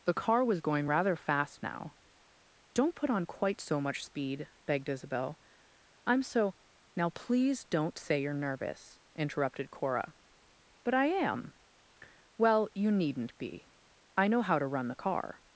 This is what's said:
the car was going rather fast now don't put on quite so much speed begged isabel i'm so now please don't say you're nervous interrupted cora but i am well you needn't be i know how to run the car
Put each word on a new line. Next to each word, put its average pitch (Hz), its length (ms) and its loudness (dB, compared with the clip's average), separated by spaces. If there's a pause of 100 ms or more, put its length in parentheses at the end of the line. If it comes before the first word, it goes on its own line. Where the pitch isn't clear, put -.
the 175 100 4
car 233 280 4
was 208 180 2
going 147 260 2
rather 170 280 4
fast 143 480 -2
now - 320 -8 (760)
don't 294 220 2
put 285 160 -2
on 190 160 0
quite - 340 -2
so 147 220 -2
much 139 240 -4
speed 139 420 -6 (160)
begged 139 240 -2
isabel 139 500 -4 (680)
i'm 254 160 2
so 214 320 0 (420)
now 175 140 2
please 247 560 0
don't 160 320 -2
say 147 240 0
you're 143 240 -2
nervous - 560 -6 (140)
interrupted 143 560 -2
cora 131 420 -2 (680)
but 240 100 0
i 262 140 4
am 302 480 -2 (840)
well 220 380 4
you 208 160 2
needn't 147 480 0
be 87 300 -10 (460)
i 196 120 4
know 233 160 2
how 180 160 2
to 139 80 0
run 135 200 -2
the 123 160 -8
car - 380 -4 (140)